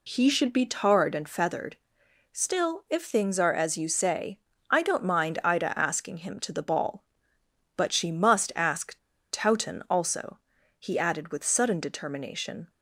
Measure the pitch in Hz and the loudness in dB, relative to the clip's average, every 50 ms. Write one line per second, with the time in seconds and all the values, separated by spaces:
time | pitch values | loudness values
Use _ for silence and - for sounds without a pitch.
0 | _ - - - 247 277 277 - 294 247 240 254 254 240 - - - 202 208 190 | _ -4 0 4 4 4 4 4 0 2 2 0 0 0 -2 0 4 6 6 6
1 | 156 151 156 151 151 - - - 175 175 - 120 - - - _ _ _ _ _ | 6 2 0 -4 -6 -6 -2 0 0 0 0 -6 -8 -10 -12 _ _ _ _ _
2 | _ _ _ _ _ _ _ - - - 381 370 349 330 330 403 _ _ 311 330 | _ _ _ _ _ _ _ -4 -2 0 0 0 0 0 -2 -6 _ _ -2 -2
3 | 339 - - 220 202 196 185 190 175 170 - - 160 160 - 170 160 160 - - | -2 0 0 2 2 2 2 4 2 2 4 2 0 -2 -2 -4 -2 -2 0 0
4 | - 185 160 - - - 196 _ _ _ _ _ _ _ 254 311 339 403 370 - | 0 0 0 -2 -6 -8 -10 _ _ _ _ _ _ _ 0 2 2 2 0 0
5 | - 185 180 165 156 160 - - - 170 175 170 170 - - - - 135 160 - | 0 0 0 2 0 0 -4 -2 0 0 2 2 0 -2 0 0 0 0 0 -2
6 | - - - 165 165 185 - - - - 156 151 151 - 160 160 - - - - | -6 -8 -12 -10 -10 -12 -10 -8 -10 -6 -6 -6 -2 0 0 0 0 -2 -4 -10
7 | _ _ _ _ _ _ _ _ _ _ _ _ _ _ _ - 170 - - - | _ _ _ _ _ _ _ _ _ _ _ _ _ _ _ -2 0 0 0 -2
8 | - 170 165 165 190 226 226 196 - - - - 170 160 143 - - - - _ | -2 -2 0 4 6 6 6 6 2 -4 -2 -2 0 0 -2 -2 -8 -12 -12 _
9 | _ _ _ _ _ _ - - - 214 226 214 - 202 87 - - _ 185 180 | _ _ _ _ _ _ -8 0 2 2 4 4 0 -6 -8 -10 -4 _ 0 0
10 | 165 - - - - - - _ _ _ _ _ _ _ _ _ - - 180 - | 2 0 -4 -4 -6 -10 -14 _ _ _ _ _ _ _ _ _ -6 -4 -2 0
11 | 170 170 160 160 151 165 - 143 - - - - 240 240 196 165 147 139 - - | 0 0 -2 -2 -6 -8 -8 -6 -2 0 2 2 2 2 0 -2 -4 -6 -8 -8
12 | - 147 139 139 135 - - - - - - - 165 _ _ _ | -8 -8 -8 -8 -8 -8 -8 -8 -8 -8 -8 -12 -14 _ _ _